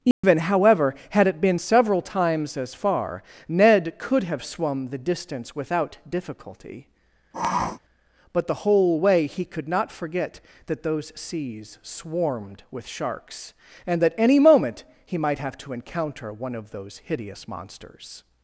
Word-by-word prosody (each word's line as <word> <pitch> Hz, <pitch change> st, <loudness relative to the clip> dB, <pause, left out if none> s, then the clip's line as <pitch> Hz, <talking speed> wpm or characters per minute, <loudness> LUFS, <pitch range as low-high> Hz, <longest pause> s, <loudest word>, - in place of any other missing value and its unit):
Even, 190 Hz, -9 st, +5 dB
however, 185 Hz, -5 st, +4 dB, 0.2 s
had 200 Hz, -1 st, +5 dB
it 180 Hz, -4 st, -1 dB
been 185 Hz, -3 st, +3 dB
several 200 Hz, +1 st, +4 dB
times 165 Hz, -6 st, -1 dB
as 130 Hz, -1 st, -6 dB
far, 200 Hz, -2 st, -2 dB, 0.3 s
Ned 190 Hz, -2 st, +5 dB
could 265 Hz, -5 st, 0 dB
have 150 Hz, -9 st, -5 dB
swum 140 Hz, -5 st, -4 dB
the 140 Hz, +2 st, -8 dB
distance 150 Hz, -4 st, -6 dB
without 155 Hz, +2 st, -3 dB
difficulty; 180 Hz, 0 st, -10 dB, 1.4 s
but 175 Hz, -1 st, -1 dB
the -, -, -3 dB
whole 190 Hz, -6 st, +4 dB
way 180 Hz, -6 st, +4 dB
he 180 Hz, -, -6 dB
could 165 Hz, -4 st, -10 dB
not 180 Hz, +3 st, -1 dB
forget 175 Hz, +1 st, -6 dB, 0.3 s
that 160 Hz, -, -5 dB
those 155 Hz, -1 st, -4 dB
seas 135 Hz, -, -9 dB
swarmed 145 Hz, -, -5 dB
with -, -, -11 dB
sharks, -, -, -8 dB, 0.3 s
and 175 Hz, -1 st, -1 dB
that 165 Hz, -1 st, +3 dB
any 245 Hz, +5 st, +6 dB
moment 310 Hz, +1 st, +6 dB, 0.2 s
he 180 Hz, -, -5 dB
might 150 Hz, -3 st, -1 dB
have 135 Hz, -2 st, -7 dB
to 140 Hz, -1 st, -12 dB
encounter 125 Hz, -3 st, -7 dB
one 125 Hz, +3 st, -8 dB
of 110 Hz, -2 st, -12 dB
those 100 Hz, +1 st, -13 dB
hideous 100 Hz, -3 st, -9 dB
monsters. -, -, -14 dB
165 Hz, 145 wpm, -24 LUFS, 140-185 Hz, 1.4 s, any